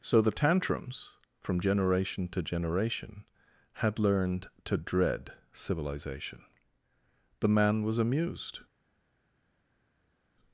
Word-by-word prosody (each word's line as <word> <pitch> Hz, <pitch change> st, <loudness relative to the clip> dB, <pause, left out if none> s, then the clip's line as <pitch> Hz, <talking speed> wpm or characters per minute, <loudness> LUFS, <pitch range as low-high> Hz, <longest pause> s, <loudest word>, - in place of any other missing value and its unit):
So 115 Hz, -, +5 dB
the 110 Hz, 0 st, +4 dB
Tantrums, 145 Hz, -, 0 dB, 0.2 s
from 90 Hz, -1 st, -1 dB
generation 95 Hz, -1 st, +2 dB
to 90 Hz, +1 st, -2 dB
generation, 95 Hz, +6 st, -2 dB, 0.5 s
had 110 Hz, 0 st, -1 dB
learned 95 Hz, -3 st, +1 dB, 0.2 s
to -, -, 0 dB
dread 90 Hz, 0 st, 0 dB, 0.2 s
civilization. 70 Hz, -3 st, -5 dB, 1.0 s
The 105 Hz, -, +4 dB
man 105 Hz, 0 st, +4 dB
was 110 Hz, +2 st, 0 dB
amused. 135 Hz, +10 st, -1 dB
100 Hz, 90 wpm, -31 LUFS, 90-110 Hz, 1.0 s, So